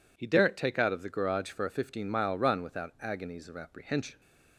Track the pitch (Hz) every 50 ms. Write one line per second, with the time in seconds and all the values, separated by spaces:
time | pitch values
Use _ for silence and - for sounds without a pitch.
0 | _ _ _ _ 123 113 135 165 196 - - - - 131 - - 120 104 95 87
1 | 92 98 - 107 98 95 95 98 95 - - - 101 95 - - 127 - - 117
2 | 101 98 107 110 107 98 95 92 123 135 110 90 87 82 - 92 85 85 _ -
3 | 113 113 104 92 92 87 85 85 78 87 82 87 82 - - - - - 143 147
4 | 127 - - _ _ _ _ _ _ _ _